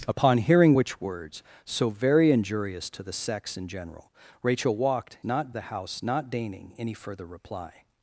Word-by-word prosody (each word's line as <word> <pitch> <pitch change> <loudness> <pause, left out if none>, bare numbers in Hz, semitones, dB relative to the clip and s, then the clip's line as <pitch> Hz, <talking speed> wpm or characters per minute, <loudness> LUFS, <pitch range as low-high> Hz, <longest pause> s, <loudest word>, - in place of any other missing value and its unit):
Upon 130 -2 +4
hearing 165 +3 +7
which 130 -4 +1
words, 85 -5 -9 0.2
so 120 - -1
very 140 +9 +5
injurious 105 - -2
to - - -13
the - - -12
sex - - -5
in 90 -1 -9
general, 90 -3 -13 0.3
Rachel 125 -3 +1
walked 130 -1 -2
not 130 +3 -3
the 115 -2 -9
house 95 -2 -8
not 125 +3 -3
deigning 100 -6 -8
any 115 -1 -6
further 100 -3 -12
reply. 85 0 -14
115 Hz, 165 wpm, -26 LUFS, 95-130 Hz, 0.3 s, hearing